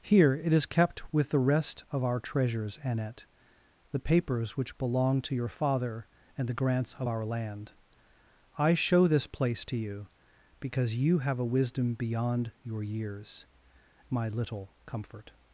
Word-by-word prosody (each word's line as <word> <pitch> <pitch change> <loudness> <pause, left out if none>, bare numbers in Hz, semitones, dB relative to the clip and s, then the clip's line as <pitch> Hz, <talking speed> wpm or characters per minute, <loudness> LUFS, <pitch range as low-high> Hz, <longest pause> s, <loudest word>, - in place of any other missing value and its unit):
Here 180 -10 +8
it 160 +4 -2
is 160 -2 +6
kept 170 -1 +1
with 150 -2 +3
the 150 - +3
rest 145 +3 +2
of 140 -2 -1
our 125 0 +1
treasures, 115 -4 -2
Annette, 115 -4 -5 0.6
the 140 - -1
papers 130 - +1
which 130 -2 -4
belong 130 +1 +2
to 130 - -3
your 120 -1 -1
father 125 -6 -2 0.3
and 130 -3 -3
the 125 - -2
grants 130 -1 0
of 130 - -4
our 115 -2 -2
land. 110 -2 -6 0.8
I 155 +3 +5
show 180 +2 +6
this 150 -4 +3
place 120 -3 -2
to 125 - -4
you 105 -2 -6 0.5
because 130 -4 -1
you 155 +8 +4
have 135 -3 -1
a 120 -1 -1
wisdom 125 -2 +1
beyond 120 0 -2
your 110 -3 -6
years, 105 -1 -7 0.6
my 115 -3 -1
little 110 -3 -6
comfort. 110 -1 -11
125 Hz, 160 wpm, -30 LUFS, 115-140 Hz, 0.8 s, Here